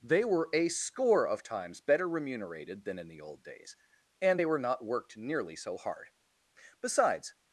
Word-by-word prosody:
They 125 +7 +4
were 180 -8 +2
a 165 +2 +4
score 235 +6 +3
of - - -3
times 85 0 -8
better 155 +5 +3
remunerated 105 - -6
than 95 - -6
in 85 -1 -11
the 80 -2 -18
old 75 0 -15
days, 470 -3 -16 0.4
and 185 -1 +5
they 170 - +3
were 155 -2 +2
not 125 -1 -1
worked 120 0 -4
nearly 135 +9 -4
so - - -7
hard. - - -8 0.7
Besides 420 - +2
155 Hz, 175 wpm, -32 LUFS, -, 0.7 s, and